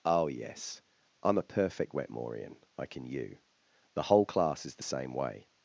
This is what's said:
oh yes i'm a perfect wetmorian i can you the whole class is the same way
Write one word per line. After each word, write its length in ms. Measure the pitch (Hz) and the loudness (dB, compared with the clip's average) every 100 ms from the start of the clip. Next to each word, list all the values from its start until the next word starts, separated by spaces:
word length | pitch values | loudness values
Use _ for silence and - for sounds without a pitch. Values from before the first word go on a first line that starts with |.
oh 220 | 82 85 78 | 4 2 2
yes 540 | 62 55 - - - _ _ _ _ | -4 -8 -10 -12 -14 _ _ _ _
i'm 160 | - 101 | 2 2
a 60 | |
perfect 500 | - 107 95 - - | 2 0 0 0 -2
wetmorian 640 | 71 - 55 58 55 50 - _ - | -2 -4 -6 -6 -8 -10 -14 _ -10
i 80 | 65 | -8
can 180 | - | -8
you 360 | 64 67 50 - _ _ _ _ _ - | -6 -6 -6 -12 _ _ _ _ _ -6
the 80 | |
whole 220 | 78 104 | 6 6
class 400 | 101 98 80 71 | 6 4 2 0
is 120 | 69 - | -8 -10
the 80 | |
same 320 | - 67 65 | -6 -4 -4
way 340 | 64 65 50 - _ | -4 -4 -6 -18 _